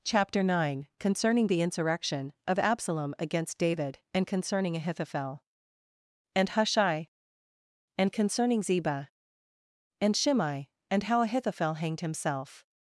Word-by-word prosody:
CHAPTER 200 -2 +2
nine. 160 -7 +1
Concerning 225 +3 +3
The 185 -5 +2
Insurrection 160 -4 -1
Of 185 +1 +1
Absalom 175 -9 0
Against 165 0 -3
David 160 -6 -1 0.2
And 185 0 +1
Concerning 190 -3 -1
Ahithophel 155 -4 -5 0.9
And 190 0 +4
Hushai; 200 -7 +3 0.9
And 190 0 +3
Concerning 225 +1 +2
Ziba 155 -7 -1 0.9
And 205 0 +3
Shimei; 150 - +2 0.2
And 195 +1 +2
How 235 +3 +3
Ahithophel 210 -10 -1
Hanged 160 0 -4
Himself. 155 -5 -4
175 Hz, 110 wpm, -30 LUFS, 155-205 Hz, 0.9 s, And